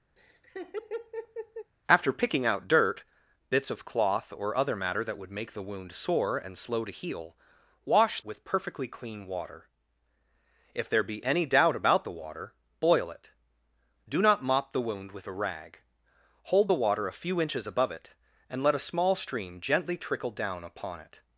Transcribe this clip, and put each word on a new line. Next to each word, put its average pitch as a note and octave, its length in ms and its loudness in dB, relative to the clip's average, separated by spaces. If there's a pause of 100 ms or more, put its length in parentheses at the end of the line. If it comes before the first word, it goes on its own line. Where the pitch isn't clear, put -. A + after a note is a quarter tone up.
(1900)
After D#3 240 4
picking C3+ 340 0
out G2+ 220 0
dirt, G#2+ 360 2 (460)
bits C3+ 200 0
of - 160 -6
cloth, G#2 500 0
or G2+ 200 -2
other C3+ 200 0
matter F#2+ 280 -2
that G#2+ 140 -6
would F#2+ 120 -12
make G2+ 240 -8
the G#2 80 -8
wound F#2+ 300 -10
sore B2+ 460 0
and F#2 200 -8
slow A#2 260 -2
to G#2 80 -6
heal, F2 440 -8 (480)
wash G#3 400 4
with G#3 200 -10
perfectly E3+ 420 -4
clean G#2+ 400 -10
water. E2+ 400 -8 (1040)
If A#2+ 160 -4
there A2+ 140 4
be G#2+ 220 -6
any C#3+ 220 0
doubt C3+ 280 4
about A2 300 2
the F#2+ 80 -6
water, D#2+ 420 -10 (240)
boil C3 320 4
it. - 200 -16 (760)
Do D3+ 140 0
not G#3 220 6
mop C3 280 2
the C3 80 4
wound G2+ 300 -4
with G2 160 -12
a G2 60 -6
rag. F2 480 -4 (640)
Hold G3 240 6
the F#3 80 4
water G#2+ 320 2
a F2+ 60 -4
few F3 280 -2
inches B2+ 260 -2
above A#2 240 2
it - 240 -12 (360)
and C3 120 -4
let D3 120 6
a C3+ 100 -2
small F3+ 300 2
stream F#2 460 -6
gently D#3+ 360 0
trickle B2+ 340 -4
down F#2+ 340 -4
upon E2+ 360 -8
it. - 200 -20 (160)